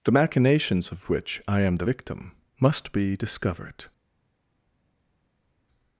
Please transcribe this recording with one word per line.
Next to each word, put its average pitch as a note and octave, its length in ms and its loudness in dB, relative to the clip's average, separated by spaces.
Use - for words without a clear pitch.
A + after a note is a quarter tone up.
The - 80 4
machinations C3+ 800 2
of - 180 -14
which - 380 -4
I G2+ 140 0
am F#2 140 2
the F2 100 -4
victim - 560 -6
must - 320 0
be G2 240 0
discovered. - 720 -6